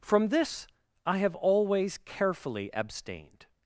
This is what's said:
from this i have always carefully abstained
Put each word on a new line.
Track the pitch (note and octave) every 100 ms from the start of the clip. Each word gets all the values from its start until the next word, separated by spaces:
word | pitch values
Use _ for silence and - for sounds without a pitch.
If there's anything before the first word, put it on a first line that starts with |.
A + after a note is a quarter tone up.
from | - G#3 G#3+
this | D4+ D4+ - - _ _ _
i | E3 F#3+
have | G3
always | F3 F#3 G3+ G#3 G3 F#3+ -
carefully | - - F#3+ F3 C#3 G#2+ G2
abstained | A2 G#2+ - - F2 D2+ _ - _